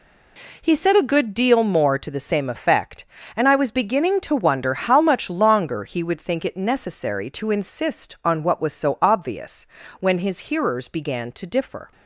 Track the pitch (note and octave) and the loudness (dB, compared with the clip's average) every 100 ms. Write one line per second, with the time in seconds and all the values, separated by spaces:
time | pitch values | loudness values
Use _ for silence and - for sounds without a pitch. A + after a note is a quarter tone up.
0 | _ _ _ - - - - D#4 F#4+ G4+ | _ _ _ -20 -20 -6 0 2 4 4
1 | C4 C#4+ A#3 G3 B3+ A#3 A3 E3+ D3 C#3 | 4 2 2 0 4 4 4 2 2 0
2 | - C#3 - D#3 C3+ A#2 - C3 - - | -4 -6 0 0 -2 -4 2 2 0 -16
3 | - - - - C4 C#4 C4 B3+ G3+ C4 | -20 -20 -12 0 2 4 2 -2 -2 0
4 | F4 G4 - C#4+ F3+ C3+ C3 C3 - C4 | 0 0 0 0 2 0 -2 -4 2 4
5 | D#4+ B3+ - F3 G#3+ G#3+ E3 G#2+ G2 F3+ | 4 0 -2 2 2 4 0 -6 -6 -6
6 | E3+ E3+ - E3 E3+ - G3 C4 F#3 - | -4 -4 -4 -4 -4 -4 -2 -2 -2 -2
7 | A#2+ G2+ A2 - A3 G#3 F#3+ - D#4+ - | -2 -4 -6 -6 -2 0 0 0 -2 -4
8 | - - E3+ D#3+ D#3 E3 D3+ - D3+ - | -8 -4 -2 0 0 0 -2 0 -2 2
9 | F#3 G#3 D3 F2 A#1 - - - - - | 2 2 -2 -10 -4 -6 -6 -18 -20 -4
10 | F#3 F3+ G3 F3 - D#4 A#3 B2 - E3 | -2 0 -2 -4 -4 -2 -2 -2 -4 -6
11 | D3 B2 A#2+ - F3 B3+ - - - _ | -4 -6 -6 -10 -4 -4 -4 -14 -16 _